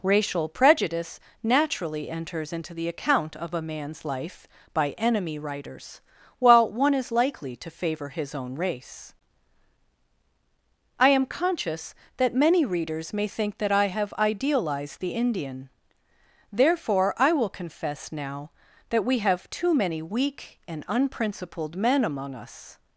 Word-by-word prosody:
Racial 190 -5 +2
prejudice 170 - +4 0.2
naturally 225 - +1
enters 165 -1 -6
into 165 0 -7
the 165 0 -4
account 170 - +1
of 170 0 -8
a 170 - -1
man's 155 -1 -7
life 140 +3 -6 0.3
by 150 -3 +1
enemy 210 -8 0
writers, 145 -1 -9 0.4
while 240 -2 +9
one 275 +7 +2
is 260 -3 -2
likely 235 - 0
to 165 - -10
favor 155 -3 -4
his 145 0 -6
own 130 -2 -6
race. 170 -6 -6 1.8
I 260 +2 +8
am 265 -1 +5
conscious 250 - -3 0.2
that 255 -2 +2
many 315 +5 +5
readers 160 - -3
may 210 0 -1
think 210 0 -4
that 205 -2 -1
I 200 0 +4
have 205 +2 -3
idealized 215 - 0
the 180 -1 -4
Indian. 140 - -3 0.8
Therefore 230 - +3
I 270 +6 +6
will 245 - +1
confess 155 -6 -7
now 145 0 -7 0.4
that 230 -1 +1
we 255 0 +2
have 185 -3 0
too 350 -1 0
many 180 - +1
weak 255 - -4
and 160 -3 -8
unprincipled 200 - -2
men 245 +6 +3
among 140 - -4
us. 115 - -15
180 Hz, 140 wpm, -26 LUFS, 155-240 Hz, 1.8 s, while